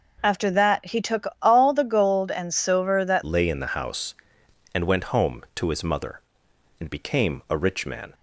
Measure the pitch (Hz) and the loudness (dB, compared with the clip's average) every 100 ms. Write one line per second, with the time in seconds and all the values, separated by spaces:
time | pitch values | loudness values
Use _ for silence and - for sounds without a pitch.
0 | _ - 208 196 202 185 208 202 175 226 | _ -2 -2 0 0 2 2 2 -2 -6
1 | - 220 - - 208 240 269 294 254 220 | -2 -4 -4 0 6 6 6 2 2 2
2 | 196 196 190 180 175 - - 185 185 196 | 4 2 -2 -6 -6 -4 0 0 2 0
3 | 190 185 - 85 87 71 65 - 64 - | 0 -2 0 0 0 -2 -6 -6 -6 -8
4 | - - _ _ _ _ _ 90 85 92 | -10 -14 _ _ _ _ _ -4 0 0
5 | - 123 73 60 - - 87 - 85 73 | 0 0 0 -2 -14 -6 -4 -2 -2 -4
6 | - - _ _ _ _ _ _ 160 143 | -6 -14 _ _ _ _ _ _ -12 -10
7 | - 143 98 65 - 78 92 - - 58 | -4 -2 0 -2 -4 -2 0 -2 -8 -10
8 | 65 - | -14 -18